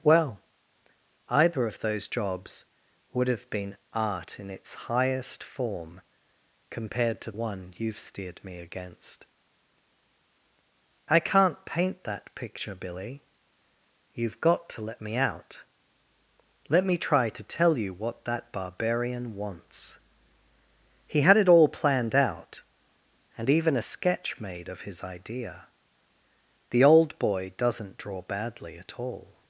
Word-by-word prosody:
Well, 155 -8 +5 0.9
either 140 -2 +4
of 110 - -9
those 105 -2 -2
jobs 95 -6 -5 0.5
would 125 0 +1
have 125 -4 -2
been 100 -1 -4 0.2
Art 105 -6 -3
in 100 -1 -10
its 95 - -12
highest 130 +1 -1
form 95 - -6 0.7
compared 115 0 -2
to 115 - -7
one 100 -4 -6
you've 110 -1 -4
steered 95 -3 -8
me 90 -2 -11
against. 90 +1 -12 1.8
I 165 +2 +8
can't 190 -1 +3
paint 185 +2 -2
that 105 -3 -8
picture, 105 - -8
Billy. 95 +9 -9 0.9
You've 115 -2 -4
got 170 +1 +3
to 110 - -8
let 110 +1 -8
me 110 +2 -5
out. 135 - -2 1.1
Let 175 +6 +5
me 180 -2 +2
try 130 -9 +3
to 105 - -12
tell 165 +5 +3
you 95 -4 -3
what 110 +5 -6
that 120 0 -4
barbarian 115 +5 -3
wants. 100 -5 -10 1.1
He 150 - +2
had 195 +8 +9
it 200 -4 +5
all 165 -4 +10
planned 130 -5 +1
out 130 -11 +1 0.8
and 115 - -4
even 160 0 +4
a 120 - +1
sketch 180 +10 -1
made 90 -4 -9
of 95 -2 -9
his 95 -5 -11
idea. 95 +7 -9 1.1
The 125 +2 +6
old 160 +1 +8
boy 95 -2 -1
doesn't 115 -4 -2
draw 95 -3 -8
badly 100 +5 -7
at - - -14
all. - - -8
115 Hz, 130 wpm, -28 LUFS, 100-140 Hz, 1.8 s, all